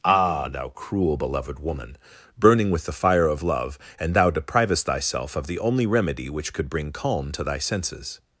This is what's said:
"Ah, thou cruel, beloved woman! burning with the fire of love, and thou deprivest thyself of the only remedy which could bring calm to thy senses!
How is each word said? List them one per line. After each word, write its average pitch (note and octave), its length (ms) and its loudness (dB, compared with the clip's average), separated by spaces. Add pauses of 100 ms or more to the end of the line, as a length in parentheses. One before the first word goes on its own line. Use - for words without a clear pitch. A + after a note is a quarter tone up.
"Ah, F2+ 460 4
thou C2 200 -6
cruel, F2 460 0
beloved C2+ 440 -4
woman! C#2 360 -6 (400)
burning G#2+ 360 6
with E2+ 140 0
the - 60 -4
fire F2+ 360 4
of D2+ 160 0
love, C#2 340 -2 (220)
and E2 160 -2
thou F#2 160 6
deprivest G2 500 0
thyself - 540 -4
of C#2+ 100 -4
the E2+ 140 -6
only A#2+ 260 0
remedy E2 420 0
which D2 260 -6
could C#2+ 180 -4
bring D2+ 200 -4
calm D2 400 -4
to D2+ 120 -6
thy C#2+ 160 -4
senses! - 600 -6 (220)